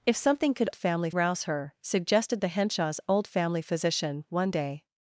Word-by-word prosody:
"If 235 -2 +4
something 285 0 +3
could 235 -3 0
family 170 -2 -1
rouse 175 0 +1
her," 145 -4 -4
suggested 210 +4 +2
the 190 - +2
Henshaw's 175 -5 0
old 200 +2 +3
family 170 -4 -1
physician 160 -3 -1
one 185 +2 0
day. 150 -3 -4
175 Hz, 170 wpm, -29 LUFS, 160-205 Hz, -, If